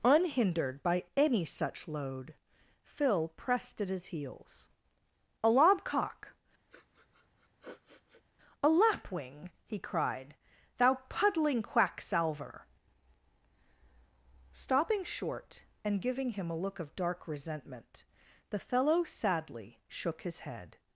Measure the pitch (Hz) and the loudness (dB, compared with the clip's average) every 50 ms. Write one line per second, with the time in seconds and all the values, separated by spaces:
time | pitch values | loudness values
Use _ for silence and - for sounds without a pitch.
0 | - 240 277 320 359 320 - 262 220 190 160 170 147 131 131 143 _ 175 175 180 | 6 6 6 6 4 2 2 2 2 4 2 2 0 0 -4 -2 _ 0 0 0
1 | - _ _ 269 294 311 262 202 165 - - - 156 139 - - - - 151 147 | -2 _ _ 2 4 4 4 0 0 -2 -4 -4 -4 -4 -4 -8 -8 -6 -6 -4
2 | 143 135 135 131 127 143 151 _ _ _ _ _ _ _ _ _ _ - - - | -4 -4 -6 -8 -10 -12 -16 _ _ _ _ _ _ _ _ _ _ -20 -4 0
3 | 294 269 208 170 160 170 _ - - - 247 240 - - - - 202 180 190 185 | 2 2 2 2 0 -4 _ -10 -2 0 0 0 -2 -8 -6 -6 -4 -4 -4 -6
4 | - - - 151 143 127 - - - - - - - _ _ _ _ _ _ _ | -6 -8 -8 -6 -6 -8 -10 -12 -16 -20 -18 -20 -20 _ _ _ _ _ _ _
5 | _ _ _ _ _ _ _ _ - 226 226 254 302 370 403 - - - - 269 | _ _ _ _ _ _ _ _ 4 4 8 8 8 8 6 4 0 -2 -2 -2
6 | 160 - - _ - - - _ _ _ _ _ _ _ - - _ _ _ _ | -2 -2 -6 _ -20 -20 -20 _ _ _ _ _ _ _ -20 -20 _ _ _ _
7 | _ _ _ _ _ _ _ _ _ _ _ _ - - - _ _ _ - - | _ _ _ _ _ _ _ _ _ _ _ _ -18 -18 -18 _ _ _ -20 -20
8 | _ _ _ - _ _ _ _ _ _ _ _ - 311 320 330 427 453 - - | _ _ _ -20 _ _ _ _ _ _ _ _ 4 4 6 6 6 4 4 0
9 | - - 185 165 131 127 139 147 156 180 _ _ _ _ 220 185 - - - 170 | -6 -6 -6 -6 -6 -6 -12 -14 -16 -16 _ _ _ _ -6 -6 -6 -2 -2 0
10 | 143 127 113 131 131 139 - _ _ _ _ _ _ _ _ - 254 254 262 254 | 0 0 -2 -6 -10 -16 -20 _ _ _ _ _ _ _ _ 2 2 2 2 0
11 | - - - - 392 415 403 330 311 302 269 233 208 - - 240 196 - - - | -6 -10 -2 2 2 2 2 2 0 2 0 0 -2 0 2 2 2 2 -2 -10
12 | - - 196 170 170 160 151 143 139 - - - - _ _ _ _ _ _ _ | -6 -2 0 0 0 0 -2 -4 -10 -12 -14 -18 -20 _ _ _ _ _ _ _
13 | _ _ _ _ _ _ _ _ _ _ _ _ _ _ _ _ _ - _ - | _ _ _ _ _ _ _ _ _ _ _ _ _ _ _ _ _ -20 _ -20
14 | _ _ _ _ _ _ - - - - - - - - 262 269 - - 440 403 | _ _ _ _ _ _ -20 -20 -20 -20 -16 -16 -2 2 2 2 4 2 0 -2
15 | 349 - - - 196 160 127 120 - _ - - - _ _ _ - 214 208 190 | -2 -6 -6 -4 -4 -4 -4 -6 -8 _ -14 -14 -14 _ _ _ -4 -2 -2 0
16 | 175 240 247 254 269 254 208 202 175 170 165 160 180 196 190 - 160 143 _ - | 0 -2 -2 -2 -4 -4 -4 -4 -4 -4 -4 -4 -4 -4 -4 -6 -10 -8 _ -2
17 | 180 175 175 - - 165 151 143 - 165 156 151 - 156 131 117 - _ - - | -2 -2 -2 -4 -8 -8 -8 -6 -6 -6 -6 -6 -8 -12 -14 -14 -16 _ -20 -20
18 | - _ _ _ _ - - _ _ _ - 196 - - 247 254 269 294 320 349 | -20 _ _ _ _ -20 -20 _ _ _ -6 -6 -4 0 0 2 4 4 2 2
19 | 339 - - - - 202 175 165 156 - 139 117 101 110 - _ _ _ - - | 0 -2 -6 -2 0 0 0 0 -4 -6 -12 -12 -12 -14 -18 _ _ _ -12 -4
20 | - 175 156 - - 180 165 - - 151 123 107 90 87 - _ _ _ _ | -4 -4 -4 -4 -8 -8 -8 -8 -10 -10 -10 -10 -12 -16 -18 _ _ _ _